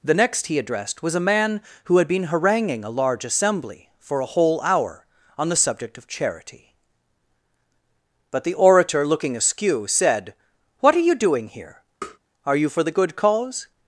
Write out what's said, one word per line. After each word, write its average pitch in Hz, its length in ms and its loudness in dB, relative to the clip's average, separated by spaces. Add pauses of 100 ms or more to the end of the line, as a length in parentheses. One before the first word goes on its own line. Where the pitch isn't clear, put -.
The 151 100 0
next 233 340 0
he 156 100 -2
addressed 107 460 -6
was 160 120 -4
a 180 100 -2
man 214 360 0 (240)
who 175 120 2
had 170 100 4
been 185 180 -2
haranguing 170 580 0
a 104 60 -8
large 127 340 -2
assembly 139 680 -4 (100)
for 139 200 -6
a 131 100 -6
whole 160 320 2
hour 143 440 -2 (320)
on 156 120 -2
the 170 60 -2
subject 120 420 -2
of - 100 -20
charity. - 680 -10 (1600)
But 135 120 -4
the 180 120 -4
orator, 180 500 6
looking 147 320 -2
askew, 123 500 -2
said: 107 460 0 (460)
"What 294 160 4
are 339 100 2
you 339 80 4
doing 143 360 0
here? - 340 -18 (600)
Are 139 100 2
you 151 140 2
for 165 140 0
the 160 80 0
good 180 240 0
cause?" 226 520 -2 (200)